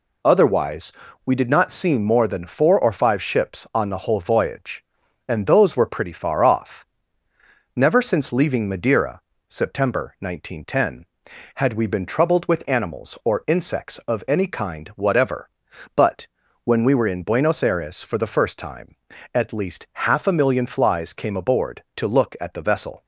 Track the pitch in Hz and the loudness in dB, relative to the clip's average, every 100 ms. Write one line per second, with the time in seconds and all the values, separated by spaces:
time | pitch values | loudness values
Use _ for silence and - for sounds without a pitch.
0 | _ _ 131 175 143 92 73 76 - - | _ _ 4 6 4 4 -2 -6 -12 -16
1 | - _ - 127 120 151 - - 180 131 | -20 _ -2 0 2 2 2 0 0 0
2 | 104 120 107 95 85 - 156 196 117 101 | 2 2 2 -2 -8 0 2 4 2 2
3 | 120 104 - 131 - - - 113 101 95 | 0 0 -2 -2 -2 -8 -6 -4 -2 -4
4 | - 104 90 113 85 - - - _ _ | -2 -2 2 2 2 -6 -16 -16 _ _
5 | _ _ - 113 98 185 196 - 110 - | _ _ -4 -2 4 6 6 2 0 0
6 | 95 85 87 78 120 92 - - _ _ | -8 -4 -4 2 4 2 -2 -20 _ _
7 | _ _ _ _ _ _ _ - 139 233 | _ _ _ _ _ _ _ 2 4 4
8 | 240 170 - 123 151 123 101 95 120 131 | 2 -2 0 0 2 2 -2 -2 2 2
9 | 67 - _ _ _ - - - 135 90 | 0 -8 _ _ _ -4 -4 0 -2 -2
10 | - _ 95 85 - 82 80 135 92 62 | -8 _ -8 -8 -10 -12 -6 -2 -2 -6
11 | - _ _ - - - 135 107 110 101 | -20 _ _ -20 -18 -4 -2 -2 -2 -2
12 | 92 - 165 175 170 170 - 127 92 67 | -4 0 2 2 0 -2 0 -2 -2 -8
13 | 50 - 117 104 - 175 - - - - | -14 -6 -2 -2 0 -2 -2 -6 -6 -10
14 | - 113 - 160 190 - 98 80 76 - | -4 -6 -2 -2 -2 -4 -6 -6 -12 -2
15 | 101 113 131 71 - _ _ - - - | 2 2 0 -4 -12 _ _ -20 -4 2
16 | 127 - - _ _ _ - 117 120 135 | 2 2 -18 _ _ _ 0 2 4 2
17 | 110 90 87 117 156 156 120 90 78 - | 0 -2 -2 0 2 2 0 0 -4 -10
18 | - 110 107 - 107 - 78 62 - _ | -6 -4 0 0 -2 -4 -12 -12 -20 _
19 | _ - - 123 113 107 95 - - - | _ -20 -4 -2 -2 -4 -6 -8 -16 -6
20 | - 135 - 170 139 127 123 - 117 87 | 0 2 2 2 2 2 -2 0 2 2
21 | 85 - 113 98 90 123 69 - _ - | -4 -6 -6 -2 0 0 0 -8 _ -6
22 | 110 127 120 - 90 - 95 101 78 - | 0 2 0 -6 -10 -4 -2 -2 -4 -10